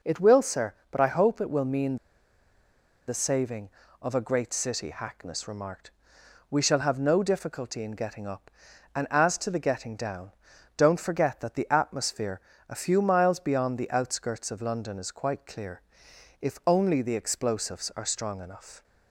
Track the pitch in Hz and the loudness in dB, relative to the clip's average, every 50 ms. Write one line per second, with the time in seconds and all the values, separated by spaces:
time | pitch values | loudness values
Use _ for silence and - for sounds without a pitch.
0 | _ - 160 - 180 208 247 269 254 - - 139 113 104 - _ _ _ - 135 | _ -2 -2 6 8 8 8 8 6 2 -2 -2 -2 -2 -6 _ _ _ 2 2
1 | 135 131 - 160 196 226 214 - 208 135 143 143 135 131 135 139 139 135 135 120 | 2 2 4 4 4 4 2 0 -6 -2 0 -2 0 0 -2 -2 0 -2 -2 -4
2 | _ _ _ _ _ _ _ _ _ _ _ _ _ _ _ _ _ _ _ _ | _ _ _ _ _ _ _ _ _ _ _ _ _ _ _ _ _ _ _ _
3 | _ - 120 - - - 139 131 131 120 120 107 101 98 _ _ _ _ - _ | _ -8 -6 -4 -2 0 0 0 0 -2 -4 -10 -10 -14 _ _ _ _ -20 _
4 | - 127 120 131 110 - 135 127 117 - - - - 127 117 - - 78 - - | -8 -2 -2 -2 0 2 0 0 0 -2 -6 -4 -4 -4 -4 -4 -6 -8 -10 -10
5 | 107 110 - _ - 90 80 - - - 104 101 101 98 92 _ _ - _ _ | -10 -10 -12 _ -14 -10 -10 -10 -10 -8 -10 -8 -8 -10 -10 _ _ -20 _ _
6 | _ _ _ - - - - - _ _ 143 147 139 - 156 139 139 147 131 131 | _ _ _ -20 -20 -20 -20 -20 _ _ 0 0 4 4 2 4 2 0 0 2
7 | 139 143 160 190 202 190 190 - - 165 - - 127 - - 120 110 107 110 101 | 2 4 4 4 4 2 0 0 -2 -10 -8 -8 -10 -10 -8 -8 -8 -8 -6 -6
8 | 113 104 - 113 104 101 98 - _ - _ _ - - - - _ _ _ 139 | -6 -8 -6 -10 -10 -10 -10 -10 _ -20 _ _ -20 -20 -20 -20 _ _ _ -6
9 | 139 - 139 147 156 175 - - - 214 180 165 - 143 127 - - 117 110 - | -4 0 4 4 4 4 2 -2 -6 -4 -4 0 0 0 -2 -2 -4 -12 -8 -6
10 | 120 107 95 90 92 104 _ _ _ _ - - _ _ _ - 147 151 175 165 | -6 -6 -6 -8 -12 -14 _ _ _ _ -20 -20 _ _ _ 4 4 6 6 4
11 | - - 170 170 165 139 - _ - 117 _ 139 120 - 143 156 - - - 135 | -2 -4 0 2 2 0 0 _ -10 -6 _ -4 0 2 2 2 2 0 -4 -6
12 | - - - - 110 98 95 - _ _ _ _ _ - 113 - - - 180 196 | -6 -6 -4 -4 -6 -6 -6 -8 _ _ _ _ _ -14 -12 -8 -2 2 2 4
13 | 202 196 185 180 180 185 180 170 _ 143 139 131 127 127 127 120 123 - - 127 | 4 4 4 6 6 6 4 2 _ 0 0 2 2 0 -2 -2 -4 0 0 -2
14 | 127 - - - - - - - - - 117 101 117 117 117 117 107 110 101 95 | 0 0 -6 -6 -4 -6 -6 -6 -8 -10 -8 -6 -4 -4 -4 -4 -6 -8 -8 -8
15 | 92 - - - - 139 143 - _ - - 120 104 92 87 - _ _ _ _ | -10 -12 -10 -4 -4 -4 -4 -4 _ -14 -12 -10 -10 -10 -10 -14 _ _ _ _
16 | - - - - - - _ _ - 139 - - _ 175 175 185 196 190 165 135 | -20 -20 -20 -20 -20 -20 _ _ -6 -6 -6 0 _ 4 4 4 4 4 2 2
17 | 117 120 117 104 - - - _ 131 120 113 104 - - 95 - - - - - | 2 0 -2 -2 -2 -4 -6 _ 0 0 0 0 -4 -8 -8 -8 -10 -8 -8 -6
18 | 110 - - - 113 107 101 95 90 90 98 - - - - - _ _ _ _ | -6 -6 -6 -4 -4 -6 -6 -8 -10 -14 -16 -18 -20 -20 -20 -20 _ _ _ _
19 | _ _ | _ _